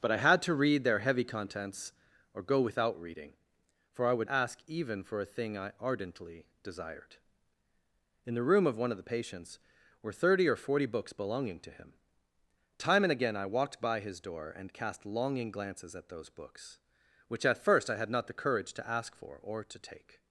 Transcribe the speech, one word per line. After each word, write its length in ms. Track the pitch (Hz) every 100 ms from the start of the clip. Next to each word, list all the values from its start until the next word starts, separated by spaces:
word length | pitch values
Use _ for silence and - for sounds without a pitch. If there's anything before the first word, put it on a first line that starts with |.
But 100 | 117
I 60 | 107
had 240 | 139 180
to 120 | 175
read 280 | 147 147 147
their 160 | 123 104
heavy 240 | 120 123
contents 680 | 123 110 101 104 101 98 - _ _ _ _
or 80 | 101
go 180 | 90 135
without 400 | 120 120 117 90
reading, 340 | 85 78 71 _ _ _ _ _ _
for 160 | - 123
I 60 |
would 160 | 123 113
ask 360 | 135 123 - -
even 380 | 160 139 101
for 160 | 92 107
a 60 | 98
thing 320 | - 110 104
I 160 | 98 -
ardently 720 | 123 123 92 - 85 82 - _
desired. 540 | 101 85 80 69 - - _ _ _ _ _ _ _ _ _ _ -
In 80 |
the 80 | 120
room 240 | 123 202 165
of 120 | 110
one 140 | 123
of 60 | 101
the 140 | -
patients 480 | 120 113 92 85 - _ _ _ _
were 120 | 107
thirty 340 | - 175 190 170
or 80 | 110
forty 300 | - 143 135
books 260 | 107 -
belonging 480 | - 101 120 123 85
to 100 | -
him. 240 | - - _ _ _ _ _ _ _ _ _
Time 260 | 156 196
and 80 | 190
again 240 | 127 120 104
I 100 | 98
walked 360 | 113 139 -
by 180 | 117 110
his 220 | 104 87
door 320 | 95 82 78 -
and 160 | 98
cast 300 | - 110 -
longing 480 | 104 110 131 135 113
glances 420 | 98 98 92 85
at 140 | 90 -
those 220 | 85 78
books, 500 | - 76 - - - _ _ _ _ _
which 160 | 117
at 140 | 135 117
first 320 | - 180 -
I 80 | 107
had 120 | 110
not 180 | 123 -
the 60 |
courage 380 | - 143 117 92
to 140 | - 107
ask 260 | 117 -
for 240 | - - 69
or 220 | - 110 104
to 120 | -
take. 420 | - - _ - _